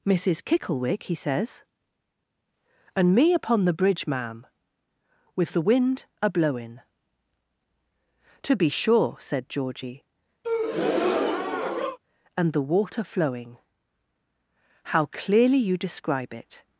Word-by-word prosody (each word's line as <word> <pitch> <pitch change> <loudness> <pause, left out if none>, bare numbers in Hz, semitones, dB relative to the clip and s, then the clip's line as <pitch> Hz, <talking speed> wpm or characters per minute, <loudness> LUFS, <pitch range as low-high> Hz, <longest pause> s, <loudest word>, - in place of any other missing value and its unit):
'Missus 185 -3 +1
Kicklewick,' 180 - -2
he 175 - 0
says, 160 - -3 1.3
and 180 -2 +5
me 300 - +6
upon 235 - +2
the 175 -3 +1
bridge, 190 -2 +1
ma'am, 120 -4 -5 0.9
with 175 -3 -1
the 175 - +2
wind 255 +7 +2 0.2
a 210 - +4
blowinʼ," 135 - -2 1.6
"To 275 - +3
be 175 -9 +3
sure," 225 +10 +3
said 130 -3 -5
Georgie, 130 -1 -6 2.3
"and 165 -3 +1
the 150 - +1
water 190 - 0
flowing; 125 -10 -4 1.4
how 155 -3 +3
clearly 240 +7 +4
you 190 -8 +2
describe 155 -9 -4
it!" 115 - -15
175 Hz, 105 wpm, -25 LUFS, 135-210 Hz, 2.3 s, me